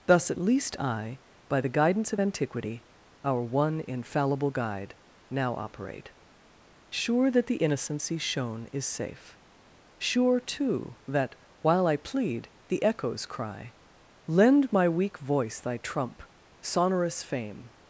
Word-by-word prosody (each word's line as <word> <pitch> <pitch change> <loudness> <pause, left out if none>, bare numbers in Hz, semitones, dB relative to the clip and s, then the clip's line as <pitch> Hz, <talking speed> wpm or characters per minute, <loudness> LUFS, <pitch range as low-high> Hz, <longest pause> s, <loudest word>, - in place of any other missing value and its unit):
Thus 175 -1 +7
at - - -4
least 235 +10 +2
I, 120 -2 -4 0.3
by 140 -1 +2
the 135 - -1
guidance 170 - +3
of 210 - +1
antiquity, 120 - -2 0.4
(Our 130 -3 +1
one 145 +6 0
infallible 140 +3 -1
guide) 110 -8 -5 0.4
now 130 -2 -1
operate, - - -10 0.8
Sure 250 +3 +3
that 245 -2 +3
the 245 - 0
innocency 150 +1 -1
shown 115 -7 -3
is 140 -1 -4
safe; - - -5 0.6
Sure, 250 0 +4
too, 245 - -3
that, 135 -3 0 0.3
while 170 +3 +5
I 155 -3 +4
plead, 220 - -3 0.2
the 180 - -1
echoes 210 - 0
cry 110 +2 -9 0.5
(Lend 245 - +7
my 190 -4 +5
weak 180 +4 +1
voice 135 -5 -1
thy 120 -1 -4
trump, - - -5 0.4
sonorous 175 -1 +1
Fame!) 110 -7 -8
145 Hz, 130 wpm, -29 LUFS, 125-190 Hz, 0.8 s, Thus